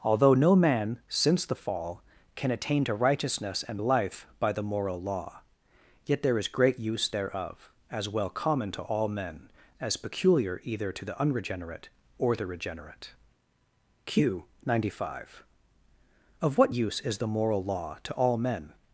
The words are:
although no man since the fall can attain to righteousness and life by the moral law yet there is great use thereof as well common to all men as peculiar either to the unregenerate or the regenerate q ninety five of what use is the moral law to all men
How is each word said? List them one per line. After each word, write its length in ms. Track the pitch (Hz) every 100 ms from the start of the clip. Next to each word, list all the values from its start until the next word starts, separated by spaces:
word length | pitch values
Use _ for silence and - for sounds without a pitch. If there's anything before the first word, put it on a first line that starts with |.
although 300 | 110 107 139
no 220 | 131 156
man 440 | 190 170 120 104 117 _
since 380 | - 147 175
the 100 | -
fall 480 | 127 - 90 85 95 _ _ _
can 160 | - 131
attain 320 | 117 - 147
to 80 | 127
righteousness 680 | 104 127 143 139 - 101 95 -
and 140 | 104
life 480 | 113 131 95 - - _
by 140 | 107
the 100 | 104
moral 380 | 104 104 98 90
law 420 | 95 95 85 - _ _ _ _ _ _
yet 180 | - 143
there 160 | 139 117
is 80 | 98
great 320 | - 127 123
use 300 | 110 110 -
thereof 640 | 104 98 98 87 - - _ _
as 160 | 110 104
well 220 | 107 95
common 420 | - 160 143 101
to 100 | 90
all 260 | 85 107 110
men 400 | 104 90 78 - - - _
as 160 | 113 -
peculiar 640 | - - 185 165 98 90
either 300 | - 107 101
to 100 | -
the 160 | 98 92
unregenerate 680 | 147 123 95 92 82 80 - _ _ -
or 200 | 123 113
the 100 | 95
regenerate 640 | 87 92 80 - - - - _ _ _ _ _ _ _ _
q 400 | - - 143 92 - _
ninety 420 | - 117 104 - 98
five 360 | 65 - - _ _ _ _ _ _ _ _ _ _
of 160 | 156 139
what 160 | 247
use 260 | 123 110 -
is 200 | 127 98
the 100 | 113
moral 340 | 107 110 104
law 360 | 95 95 80 76
to 100 | -
all 220 | - 127 117
men 360 | 123 101 76 - _